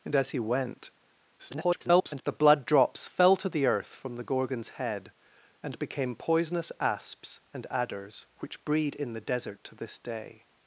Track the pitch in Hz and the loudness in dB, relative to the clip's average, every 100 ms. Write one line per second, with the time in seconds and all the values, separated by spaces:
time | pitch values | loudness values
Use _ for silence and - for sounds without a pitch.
0 | - 143 131 135 110 127 123 107 - _ | 2 0 0 -2 0 0 -2 -8 -18 _
1 | _ _ _ _ - 151 175 175 175 175 | _ _ _ _ -12 -4 -2 -2 4 4
2 | - 139 - - 151 147 123 147 123 - | 4 -4 -6 6 6 6 6 6 6 2
3 | - - 180 190 185 156 135 107 - - | -8 4 6 6 0 2 2 2 -2 -10
4 | 127 120 110 131 131 123 113 - 127 101 | -8 -8 -2 -2 0 -4 -6 -6 -4 -4
5 | 98 _ _ _ _ _ 156 127 139 - | -8 _ _ _ _ _ -10 -6 -6 -2
6 | 127 117 - 165 160 170 160 - 131 104 | -4 -4 0 0 2 -4 -6 -2 -2 -2
7 | - - - - _ 131 - 131 120 101 | -8 -12 -12 -14 _ -12 -6 -4 -4 -6
8 | 98 - - _ 143 - - 156 151 - | -10 -16 -20 _ -12 -10 -2 0 -2 -4
9 | 131 113 107 123 110 101 - 113 117 - | -6 -6 -4 -4 -4 -12 -16 -12 -12 -10
10 | - 113 107 107 _ _ | -8 -8 -10 -16 _ _